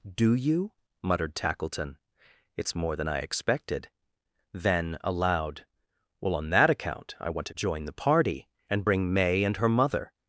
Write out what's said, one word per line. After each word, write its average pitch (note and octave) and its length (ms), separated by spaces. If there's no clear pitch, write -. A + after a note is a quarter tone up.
"Do A2+ 300
you?" D#3 380
muttered E2+ 320
Tackleton. D#2 640
"It's - 160
more E2 220
than D2+ 120
I D2 120
expected." - 720
Then E2+ 520
aloud: F2 640
"Well, F#2+ 140
on D#2 160
that A#2+ 220
account - 480
I - 100
want D#2 180
to - 160
join D#2 220
the D2 80
party, C#3 540
and G2+ 180
bring F#2+ 280
May F#2+ 320
and G2+ 140
her A2+ 120
mother. B2 440